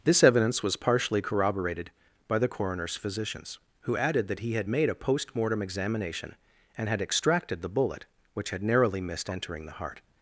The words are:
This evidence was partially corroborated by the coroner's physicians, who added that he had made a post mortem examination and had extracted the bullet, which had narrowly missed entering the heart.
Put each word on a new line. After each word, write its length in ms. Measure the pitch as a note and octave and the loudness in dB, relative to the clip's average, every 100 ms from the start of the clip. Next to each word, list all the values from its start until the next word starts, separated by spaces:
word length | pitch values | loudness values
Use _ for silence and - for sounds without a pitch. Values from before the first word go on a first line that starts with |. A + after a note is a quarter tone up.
This 200 | - F3 | 4 8
evidence 400 | C#3 A#2+ A2 - | 8 8 2 0
was 120 | G2+ | -2
partially 460 | - - A#2+ - G#2 | 0 2 2 2 0
corroborated 680 | F#2 G#2 G2 G2 F2+ E2+ F2 _ _ _ - | 0 2 2 0 -2 -4 -8 _ _ _ -2
by 100 | A2 | 0
the 100 | B2 | 0
coroner's 480 | - G2 F2+ E2+ - | 0 -2 -2 -6 -6
physicians, 640 | G#2 G2 G#2+ - - - _ _ | -6 -4 -6 -8 -14 -18 _ _
who 160 | - A#2+ | -4 -2
added 300 | C#3 D3 G2+ | 0 0 -2
that 120 | F#2 | -4
he 140 | A2+ | -2
had 160 | A2+ G2 | -2 -2
made 220 | B2+ D3 | 0 0
a 40 | |
post 400 | F#2+ - C#3 - | 0 -2 -2 -2
mortem 280 | - A2 A2 | -2 -2 -2
examination 760 | F#2+ F#2 G2 A2 F2+ E2 - - _ _ _ - | -4 -4 -2 -2 -4 -6 -10 -16 _ _ _ -6
and 120 | G#2+ | -2
had 140 | G#2+ | 0
extracted 600 | F#2+ - D3+ E3+ - F2 | 0 0 2 2 0 -6
the 60 | F2 | -2
bullet, 380 | A2 A#2+ D2 - _ _ | 0 0 -2 -14 _ _
which 180 | - - | -8 -4
had 100 | F#2+ | -2
narrowly 400 | G#2 B2 A#2 F#2+ | 2 4 4 0
missed 280 | F2+ E2+ - | -4 -6 -6
entering 360 | F#2 - D#2+ D#2 | -6 -6 -8 -10
the 60 | |
heart. 300 | - D#2 - _ _ | -8 -10 -10 _ _